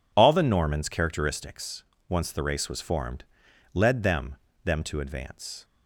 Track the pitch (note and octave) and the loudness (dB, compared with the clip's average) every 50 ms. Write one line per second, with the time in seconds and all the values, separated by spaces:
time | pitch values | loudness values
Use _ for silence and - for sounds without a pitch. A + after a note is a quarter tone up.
0 | _ _ _ G#2 A2+ C#3+ D#3 F#3+ E3 B2+ G2+ F2+ D#2+ D2 D2 D2+ D2+ - - - | _ _ _ 8 8 8 8 6 4 4 4 2 2 2 0 -2 -4 -4 0 0
1 | E2+ E2 - - D2+ D2+ - - - - - - - - - - _ _ _ _ | 0 0 0 -2 -2 -2 -2 -4 -10 -14 -14 -14 -12 -12 -12 -14 _ _ _ _
2 | _ _ F#2 F2 D#2+ - - - C#2+ C#2+ C#2+ C#2+ - - C2+ - - - F2 D2+ | _ _ -2 -2 -2 -2 -4 -4 -2 -2 -2 -4 -6 -6 -8 -10 -4 -4 -4 -4
3 | B1+ A#1+ B1+ - - _ _ _ _ _ _ _ _ _ _ F2+ G2+ A#2+ C3 B2 | -2 -6 -10 -12 -14 _ _ _ _ _ _ _ _ _ _ 2 2 4 2 2
4 | G2+ G2 E2+ C#2+ B1 C2 C#2 _ _ _ _ _ _ F#2 D#2+ D2+ D2+ - - D2+ | 0 0 0 0 -4 -8 -14 _ _ _ _ _ _ -2 -2 -2 -2 -4 -6 -6
5 | C#2+ C2+ C#2+ C2 C2 - - _ - - - - - _ _ _ _ | -6 -6 -8 -10 -10 -10 -16 _ -14 -14 -14 -16 -18 _ _ _ _